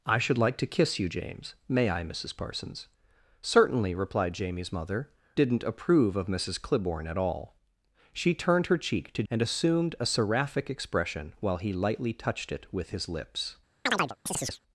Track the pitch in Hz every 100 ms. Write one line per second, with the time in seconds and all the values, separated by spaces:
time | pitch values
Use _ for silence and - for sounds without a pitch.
0 | - 113 - 120 113 127 131 - 160 -
1 | 92 87 - - - - - 123 117 87
2 | 82 - - - 82 - - - - _
3 | _ _ _ _ - 233 - 127 98 87
4 | 98 110 90 90 92 90 90 92 82 101
5 | 139 _ _ - 135 120 - - - 170
6 | 107 95 92 92 - 90 - 131 90 80
7 | 80 82 92 80 - _ _ _ _ _
8 | _ - 175 175 - 180 175 170 - 98
9 | - - 110 117 113 - 170 165 170 -
10 | 117 - 104 113 143 - - 131 - 92
11 | 85 - 76 - 101 90 101 90 101 113
12 | 120 110 - - - - - 95 85 92
13 | - 82 - - - - _ _ 254 208
14 | 143 - - - 135 - _